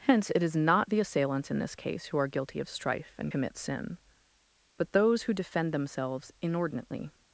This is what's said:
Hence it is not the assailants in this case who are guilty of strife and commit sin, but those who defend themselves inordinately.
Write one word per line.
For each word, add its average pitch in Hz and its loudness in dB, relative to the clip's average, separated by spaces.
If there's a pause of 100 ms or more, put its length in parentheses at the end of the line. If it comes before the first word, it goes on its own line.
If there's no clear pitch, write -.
Hence 233 6
it 175 4
is 165 0
not 160 4
the 214 2
assailants 139 0
in - -2
this - -4
case - -6
who - -6
are 139 2
guilty 139 -6
of 147 -6
strife - -6
and 151 -4
commit 139 -4
sin, - -6 (800)
but 170 -2
those 220 4
who 233 0
defend 170 -2
themselves 135 -4
inordinately. 165 -4 (220)